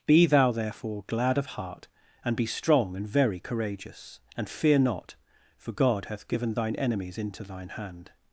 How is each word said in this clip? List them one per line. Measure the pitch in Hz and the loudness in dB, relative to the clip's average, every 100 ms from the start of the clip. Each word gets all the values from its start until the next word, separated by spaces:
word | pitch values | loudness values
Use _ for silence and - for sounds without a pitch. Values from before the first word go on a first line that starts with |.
Be | - 156 | 6 6
thou | 165 143 127 | 8 6 4
therefore | 113 110 - 110 104 - | 2 -4 -6 -6 -6 -4
glad | 113 127 131 | -2 0 0
of | |
heart, | 135 - 92 90 - _ _ _ | -2 -8 -8 -10 -18 _ _ _
and | 123 | -4
be | 113 | -2
strong | 113 - - 147 95 | -2 -2 4 4 4
and | 92 107 | -4 -2
very | 135 127 90 | 2 2 0
courageous, | - 117 107 101 - - - - _ | -6 -4 -4 -6 -12 -16 -20 -20 _
and | - 113 | -8 -8
fear | - 156 143 | 0 4 6
not, | 131 98 - - _ _ _ _ | 4 0 -8 -20 _ _ _ _
for | - | -12
God | 104 131 101 | 0 2 2
hath | 95 104 - | -4 -10 -4
given | 117 117 | -2 -2
thine | 110 113 - | -2 -2 -2
enemies | 127 107 92 90 | -2 -2 -4 -6
into | 104 - | -6 -8
thine | 98 92 92 | -10 -10 -10
hand. | - 98 87 85 _ _ | -10 -10 -12 -18 _ _